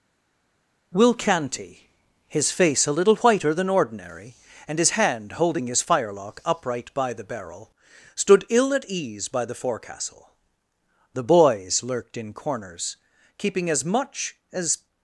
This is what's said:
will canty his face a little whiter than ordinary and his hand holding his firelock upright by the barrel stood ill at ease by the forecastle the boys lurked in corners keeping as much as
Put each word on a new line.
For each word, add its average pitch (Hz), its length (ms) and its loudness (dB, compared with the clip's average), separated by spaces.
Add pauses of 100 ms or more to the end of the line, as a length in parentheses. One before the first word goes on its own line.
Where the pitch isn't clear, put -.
(920)
will 226 220 6
canty 135 720 -4 (380)
his - 240 -2
face 160 360 2
a 147 60 0
little 180 220 4
whiter 202 420 4
than 185 160 -2
ordinary 110 640 -2 (320)
and 156 140 -4
his 165 120 2
hand 127 420 -2
holding 156 340 0
his 120 140 -2
firelock 104 640 -2
upright 123 520 -4
by 127 180 -2
the 110 100 -14
barrel 101 480 -14 (440)
stood 196 340 6
ill 262 240 4
at 269 120 -2
ease 123 420 -8
by 120 180 -4
the 117 80 -10
forecastle - 760 -8 (840)
the 127 100 -4
boys 117 600 4
lurked 120 340 -6
in 107 160 -10
corners 101 640 -8 (400)
keeping 190 340 -4
as 139 140 0
much 233 520 -4 (160)
as 175 280 -4 (240)